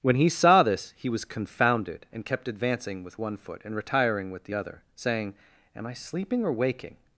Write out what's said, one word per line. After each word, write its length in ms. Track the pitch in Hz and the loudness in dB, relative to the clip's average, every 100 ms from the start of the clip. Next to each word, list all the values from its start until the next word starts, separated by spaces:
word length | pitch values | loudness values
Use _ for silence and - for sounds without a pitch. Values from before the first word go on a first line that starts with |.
When 140 | 131 | 4
he 140 | 127 165 | 4 4
saw 340 | - 170 185 | 6 8 8
this 320 | 123 92 - _ | 6 0 -4 _
he 120 | 131 | -4
was 160 | 113 | -4
confounded 800 | - - 104 - 120 117 90 80 - | -4 -8 -8 2 2 4 -2 -12 -12
and 140 | 113 | -12
kept 220 | - 131 - | -6 -4 -4
advancing 560 | 104 123 123 - 95 | -4 -2 -2 -6 -10
with 160 | 90 - | -12 -8
one 180 | 110 104 | -6 -6
foot, 240 | - 85 | -10 -12
and 120 | 107 | -8
retiring 560 | 107 - 135 120 104 95 | -8 -2 0 2 0 -4
with 140 | 92 | -10
the 100 | - | -6
other, 300 | 104 87 82 _ | -6 -6 -12 _
saying, 400 | - 123 113 104 98 _ _ _ | -6 -2 -2 -4 -10 _ _ _
"Am 120 | 110 113 | -12 -10
I 60 | |
sleeping 520 | 123 - 170 196 247 | -10 -8 -6 -2 -2
or 80 | 208 | 0
waking?" 460 | 113 127 123 82 73 _ | 0 0 -2 -12 -18 _